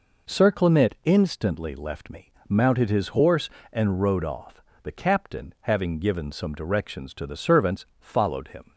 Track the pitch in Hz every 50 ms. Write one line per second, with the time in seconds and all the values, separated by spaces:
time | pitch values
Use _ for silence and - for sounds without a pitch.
0 | _ _ _ _ _ - - - 190 202 196 - 180 175 165 156 123 104 - _
1 | _ 156 185 208 196 175 - _ - 101 80 78 82 80 69 67 73 76 76 -
2 | - - - - - _ _ _ _ _ 101 104 120 131 123 123 123 98 104 101
3 | 90 - - - 143 170 175 151 - - - - - - - 110 110 101 95 90
4 | 98 101 95 90 82 78 67 55 - - - - _ _ _ _ _ 76 - -
5 | - 175 196 196 _ - - 60 64 69 _ _ _ - 107 98 95 85 82 78
6 | 90 104 95 87 76 73 - - - 82 76 69 78 82 101 104 - - - 87
7 | 71 67 - - 80 71 73 - - - 170 156 104 90 95 - - _ _ _
8 | _ - - 117 107 87 71 67 - - - 69 - _ _